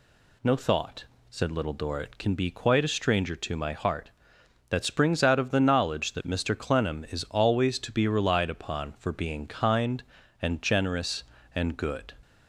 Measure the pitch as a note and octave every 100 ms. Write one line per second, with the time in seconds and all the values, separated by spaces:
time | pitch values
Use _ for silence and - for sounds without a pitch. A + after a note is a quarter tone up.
0 | _ _ _ _ B2 C3+ - F2+ - -
1 | - _ _ - E2+ D#2+ D2+ C#2+ D2+ C#2+
2 | - - G#2 F#2 F2+ - A#2+ C3 D3+ -
3 | - G#2 F2 E2 - E2 D2+ D2+ G2+ D2
4 | - _ _ _ _ _ _ F2+ - -
5 | D3+ E3 C3+ C3 B2+ C3 C3+ C3+ F2+ D#2
6 | - - E2+ F#2 - G#2 - C3 G2 D#2
7 | D#2 E2+ - G#2+ A2+ A#2 C3 B2+ - A2
8 | G#2+ G#2+ G2 F2+ E2+ E2 - D2+ D2 -
9 | F2+ D#2 E2 D2+ D2 - A2+ A2+ A#2+ B2
10 | - - _ _ F2 E2 - G2+ F#2+ F2
11 | E2+ - - - - F2+ E2+ D#2+ D#2 C2+
12 | - - - _